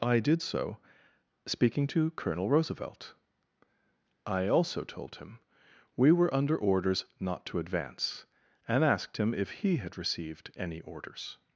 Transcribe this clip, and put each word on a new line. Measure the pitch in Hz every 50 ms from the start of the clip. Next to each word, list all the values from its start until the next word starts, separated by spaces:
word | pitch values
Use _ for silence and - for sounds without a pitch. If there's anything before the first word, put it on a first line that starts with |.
I | 117 123 120 117
did | 110 135 160 165
so, | - - - 67 64 85 107 - _ _ _ _ _ _ _ _ _ _ _ _ _
speaking | - - _ 127 117 - 147 143 139
to | - 170 156 160
Colonel | - - - 95 80 85 95 110
Roosevelt. | 135 160 156 - 90 - 71 - - _ - - - _ _ _ _ _ _ _ _ _ _ _ _ _ _ _ _ _ _ _ _ _ _
I | 110 98 92 92
also | 98 127 160 175 - - - 71
told | - - - - - -
him | - - - 117 - _ _ _ _ _ _ _ - _ _ _
we | - 127 147
were | 175 170 175 -
under | 131 135 143 143 156
orders | - 104 101 95 95 90 95 95 - - _ _ _
not | 95 92 90 - _
to | - -
advance, | 87 82 82 92 85 71 64 - - - - - - - _ _ _ _ _ _ _ _
and | - 113 131 160
asked | 147 107 92 - - -
him | - 107 110 117
if | 87 98 - - -
he | - 196 180
had | 131 95 87 -
received | - 87 - - - 82 78 78 - _ - _
any | - 92 87 82 80
orders. | - 85 85 76 - - - - - - - _ _ _ _